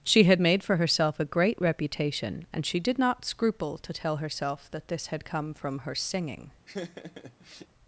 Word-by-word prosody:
She 220 - +8
had 185 -1 +7
made 180 +3 +5
for 200 -3 +2
herself 160 -1 +3
a 155 - +1
great 175 +8 +2
reputation, 155 -1 -2
and 160 -3 -4
she 175 +3 0
did 250 +9 0
not 250 -1 +1
scruple 195 -9 -2
to 170 - -10
tell 155 -2 -3
herself 140 -2 -5
that 155 -1 -10
this 170 -3 -5
had 155 -1 -7
come 155 -2 -5
from 140 -1 -7
her - - -8
singing. 155 -6 -4
160 Hz, 175 wpm, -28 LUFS, 150-180 Hz, -, She